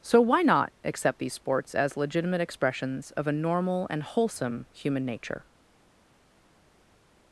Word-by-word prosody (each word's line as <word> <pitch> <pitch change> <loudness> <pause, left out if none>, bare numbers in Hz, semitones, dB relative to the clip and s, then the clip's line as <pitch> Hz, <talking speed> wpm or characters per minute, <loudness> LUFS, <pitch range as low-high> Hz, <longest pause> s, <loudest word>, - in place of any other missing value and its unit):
So, 235 - +7
why 255 +8 +6
not 315 - +5
accept - - 0
these - - -5
sports - - -2
as 140 -1 +1
legitimate 170 +5 0
expressions 130 -4 -2
of 150 - -4
a 150 - +2
normal 180 +4 0
and 155 -1 -3
wholesome 145 - -2
human 135 -3 -3
nature? 115 -4 -7
150 Hz, 130 wpm, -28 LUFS, 135-180 Hz, -, So